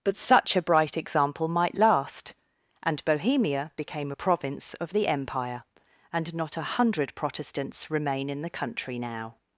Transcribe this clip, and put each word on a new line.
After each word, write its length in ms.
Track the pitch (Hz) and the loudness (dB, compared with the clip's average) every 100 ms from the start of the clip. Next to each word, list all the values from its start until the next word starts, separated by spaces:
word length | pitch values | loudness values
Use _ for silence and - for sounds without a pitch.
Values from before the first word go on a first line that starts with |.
But 140 | - 196 | -2 0
such 380 | - 254 - | 6 6 6
a 60 | - | 0
bright 360 | 170 160 156 165 | 4 4 4 -2
example 500 | - 156 143 - 160 | 0 2 2 0 0
might 280 | 170 175 | 2 0
last, 580 | - 220 156 139 - - - _ _ _ _ | 4 6 6 2 -8 -10 -20 _ _ _ _
and 240 | 165 151 | -4 -2
Bohemia 680 | - 151 180 277 185 139 156 | 0 2 2 2 2 0 -4
became 360 | - 147 156 143 | -8 -8 -6 -6
a 60 | |
province 600 | 139 190 175 139 143 - | -2 0 0 0 -6 -8
of 180 | - 170 | -8 -4
the 160 | 202 - | 0 0
Empire, 560 | 143 135 135 123 123 - _ _ _ _ | 0 -2 -4 -4 -8 -12 _ _ _ _
and 200 | 170 160 | -4 -4
not 220 | 165 156 - | -4 -4 -4
a 60 | |
hundred 520 | 147 - 240 190 135 - | -4 2 2 2 -2 -2
Protestants 760 | 143 - 147 - 139 - - | -4 -4 -6 -4 -6 -8 -4
remain 400 | 156 147 135 139 | -2 0 -2 -2
in 120 | 143 | -4
the 80 | 165 | -6
country 480 | - 127 113 - 123 | -6 -6 -6 -6 -6
now. 400 | 120 113 113 - _ | -6 -6 -10 -12 _